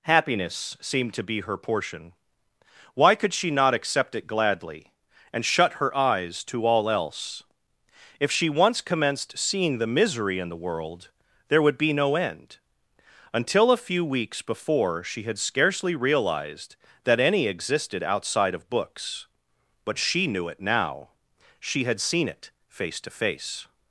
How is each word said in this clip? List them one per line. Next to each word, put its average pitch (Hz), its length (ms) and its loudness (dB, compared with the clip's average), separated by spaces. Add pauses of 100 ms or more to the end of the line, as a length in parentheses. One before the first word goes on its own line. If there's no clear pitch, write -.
Happiness 131 760 2
seemed 123 320 -2
to 117 100 -4
be 104 180 -4
her 98 160 -4
portion. 87 560 -6 (840)
Why 165 180 8
could 202 220 0
she 175 160 -2
not 135 240 6
accept - 400 -2
it 110 100 -6
gladly, 95 680 -2 (380)
and 117 140 -4
shut - 280 4
her 139 220 -2
eyes 101 500 0
to 113 200 -4
all 113 240 4
else? - 540 -4 (760)
If 147 120 0
she 170 180 0
once 180 320 4
commenced 147 560 -2
seeing 175 400 0
the 113 100 0
misery 117 520 0
in 90 100 -6
the 85 60 -8
world, 82 540 -8 (400)
there 156 120 4
would 147 160 4
be 156 160 0
no 143 220 0
end. 143 420 -6 (760)
Until 196 400 4
a 240 60 6
few 180 260 -2
weeks 131 380 -4
before 104 600 -2
she - 200 -8
had 107 140 -6
scarcely 180 560 0
realized 98 840 -2 (280)
that 120 160 4
any 160 260 2
existed 101 560 -4
outside 95 540 0
of - 160 -12
books, - 560 -6 (580)
but - 140 -4
she 180 260 0
knew 92 220 -2
it 85 120 -12
now; 92 500 -2 (500)
she - 240 -4
had 117 180 -2
seen 165 260 0
it - 220 -12 (180)
face - 340 -8
to - 100 -14
face. - 560 -6 (220)